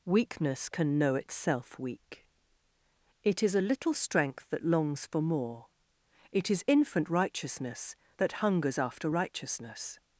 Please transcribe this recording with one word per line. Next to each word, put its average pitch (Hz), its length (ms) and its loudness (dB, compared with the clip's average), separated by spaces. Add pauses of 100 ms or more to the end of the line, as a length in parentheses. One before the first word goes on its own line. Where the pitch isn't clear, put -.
Weakness 175 600 0
can 147 300 0
know 143 160 4
itself - 640 -4
weak. - 500 -12 (960)
It 208 200 2
is 196 100 2
a 196 80 4
little 262 320 0
strength - 560 0
that - 160 -4
longs 151 420 0
for 156 160 -2
more; 123 460 -2 (640)
it 196 180 0
is 190 180 2
infant 285 420 4
righteousness 143 880 -2 (200)
that 190 160 0
hungers 175 440 2
after 139 320 -2
righteousness. - 920 -6 (200)